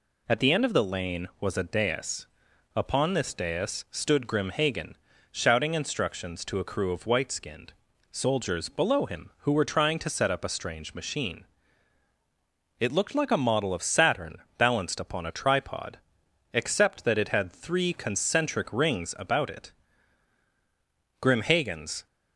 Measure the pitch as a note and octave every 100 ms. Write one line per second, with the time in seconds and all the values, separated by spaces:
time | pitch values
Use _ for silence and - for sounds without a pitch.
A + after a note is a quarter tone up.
0 | _ _ - A2+ C3 F3 B3+ F3 G2 F#2+
1 | F#2 F2 F2+ _ G2+ F#2 F2 A2 G2+ D#2
2 | - - - _ _ _ _ - - C3+
3 | D#3 F#3 B2+ - F2 E2+ G#2 - - -
4 | - D3 A2+ A2 F#2+ - D3+ G#2 D2+ -
5 | _ _ _ - B2+ A#2+ D#3 D#3+ C#3+ -
6 | F2+ - F2 E2 - G2 F#2 - F#2+ F2
7 | A2 A#2+ C3+ - - D2+ - _ _ _
8 | _ - C3 C3+ - E2+ - - F#3+ C#4
9 | G3 D#2+ E2 _ - D3 D3 - D3+ D#3+
10 | D#3 - G2+ F2+ F#2+ - F2+ D#2+ D#2 F2+
11 | - D3+ A2 E2 - _ _ _ _ _
12 | _ _ _ _ _ _ _ _ A#2+ D#3
13 | G3+ C#4+ C#4 G#3 B2 G#2+ G2+ F2 - -
14 | D#3+ B2 D#2+ - - - A#2+ A#2 F2 -
15 | F#2 F#2 E2 - C3+ C3+ - - - -
16 | _ _ _ _ _ A#2+ - - G#3 -
17 | - G#2+ G#2 A2 F#2+ - - F3+ F3+ -
18 | - G2+ - E3 D#3+ - - A2 D#3+ G#2
19 | E2+ - F#2+ C3+ C3+ - - _ _ _
20 | _ _ _ _ _ _ _ _ _ _
21 | _ _ C#3 A#2+ - E3+ A#2+ D#2+ - -
22 | - _ _